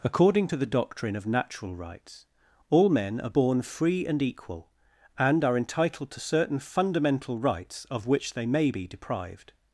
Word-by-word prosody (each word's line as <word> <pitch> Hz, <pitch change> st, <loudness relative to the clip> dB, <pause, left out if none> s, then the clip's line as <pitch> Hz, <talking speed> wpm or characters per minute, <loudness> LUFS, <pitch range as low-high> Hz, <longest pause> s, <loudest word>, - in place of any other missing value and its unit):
According 200 Hz, +2 st, +5 dB
to 165 Hz, -, -3 dB
the 140 Hz, -, 0 dB
doctrine 115 Hz, -5 st, -2 dB
of 105 Hz, +1 st, -9 dB
natural 110 Hz, -5 st, -3 dB
rights, 85 Hz, -1 st, -15 dB, 0.4 s
all 180 Hz, +7 st, +7 dB
men 100 Hz, -, 0 dB
are -, -, -6 dB
born 130 Hz, -2 st, +2 dB
free 175 Hz, +6 st, -1 dB
and 150 Hz, -3 st, -1 dB
equal, 90 Hz, -10 st, -5 dB, 0.5 s
and 140 Hz, +5 st, +3 dB
are 125 Hz, -3 st, +3 dB
entitled 150 Hz, +3 st, -2 dB
to -, -, -12 dB
certain 155 Hz, -3 st, 0 dB
fundamental 145 Hz, -6 st, 0 dB
rights 90 Hz, -5 st, -3 dB
of 120 Hz, -5 st, -6 dB
which 140 Hz, +3 st, 0 dB
they 120 Hz, -2 st, -4 dB
may 145 Hz, +3 st, +2 dB
be 95 Hz, -7 st, -6 dB
deprived. -, -, -9 dB
135 Hz, 165 wpm, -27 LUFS, 115-155 Hz, 0.5 s, all